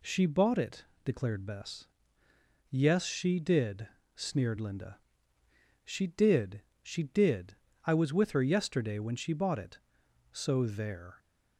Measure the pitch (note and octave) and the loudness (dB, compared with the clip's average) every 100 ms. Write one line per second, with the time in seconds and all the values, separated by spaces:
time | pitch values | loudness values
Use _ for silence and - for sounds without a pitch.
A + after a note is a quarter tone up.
0 | - - F3+ D3 G#3 A#3 A#2+ - - _ | -4 0 2 4 2 2 -2 -8 -20 _
1 | - A#2 B2 G#2 F#2+ G2+ - - - _ | -8 -2 -2 -4 -6 -10 -12 -16 -18 _
2 | _ _ _ _ _ _ _ C3 D3 F3+ | _ _ _ _ _ _ _ 2 4 4
3 | - - F3+ F3+ D#3 E3+ A2+ G2+ A2 _ | 0 -2 -2 0 2 2 2 -6 -14 _
4 | _ - - D3 A#2+ G#2+ G#2 G2 F#2+ - | _ -12 -4 0 0 -2 -6 -8 -10 -16
5 | _ _ _ _ _ _ _ _ - - | _ _ _ _ _ _ _ _ -12 -4
6 | F#3+ - G#3+ D#3 G2 G#2 _ _ - - | -4 4 6 6 2 -10 _ _ -8 -6
7 | D3 G3+ G3 G#2 F2+ - _ _ - D#3+ | -2 4 4 2 -6 -20 _ _ 0 2
8 | D#3+ E3 G#3+ C#3+ C3 G3 - C3+ A2 G#2 | 2 2 2 2 2 2 0 -4 -2 -4
9 | G#2+ A#2+ - D#3 F#3+ C3+ F2+ - _ _ | -4 -6 -4 -2 -2 -2 -6 -18 _ _
10 | _ _ _ - - C3 A#2+ G2+ G#2+ F2+ | _ _ _ -6 0 2 2 -2 -6 -6
11 | F2 - _ _ _ | -12 -20 _ _ _